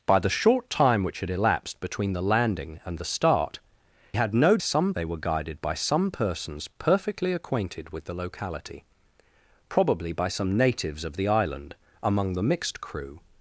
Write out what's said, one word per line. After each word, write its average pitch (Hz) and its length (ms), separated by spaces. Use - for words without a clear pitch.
By 95 140
the 92 100
short 247 400
time 120 340
which 87 160
had 90 100
elapsed 95 500
between 98 340
the 90 100
landing 95 640
and 87 120
the 80 80
start, 107 540
had 110 200
no 156 240
some 185 380
they 85 120
were 82 120
guided 78 440
by 78 120
some 180 380
persons 85 560
perfectly 185 560
acquainted 95 560
with 80 160
the 87 80
locality, 90 720
probably 98 420
by 87 160
some 95 300
natives 85 460
of 78 120
the 95 120
island 78 480
among 101 300
the 90 100
mixed - 380
crew. 69 400